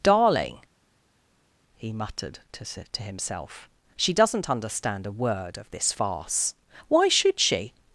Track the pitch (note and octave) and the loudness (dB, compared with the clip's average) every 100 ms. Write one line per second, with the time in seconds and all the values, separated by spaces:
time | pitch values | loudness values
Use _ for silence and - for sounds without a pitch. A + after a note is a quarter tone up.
0 | G3 G#3 A#3 C3+ C2 B1+ _ _ _ _ | 6 6 6 4 -2 -10 _ _ _ _
1 | _ _ _ _ _ _ _ _ A2 A2 | _ _ _ _ _ _ _ _ -8 -6
2 | G#2+ - F2+ - _ - A2 - - - | -6 -8 -10 -12 _ -16 -12 -14 -10 -10
3 | G#2 F#2+ - F2+ C#2+ - - _ _ - | -8 -8 -6 -8 -10 -16 -20 _ _ -4
4 | - F3 A3 G#3+ - A#2+ G#2+ - A#2 G2 | 0 4 4 4 -2 -2 -2 -4 -4 -4
5 | G2 G#2 B2 G2 F2+ F#2+ G#2+ F2 - - | -8 -2 -2 -2 -6 -12 -14 -4 -4 0
6 | G2+ E2+ D2+ - - - _ - - D#4+ | -2 -2 -4 -4 -4 -6 _ -20 2 4
7 | F#4+ - G4 - - F#2 G#2 _ _ | 6 4 2 2 0 0 -4 _ _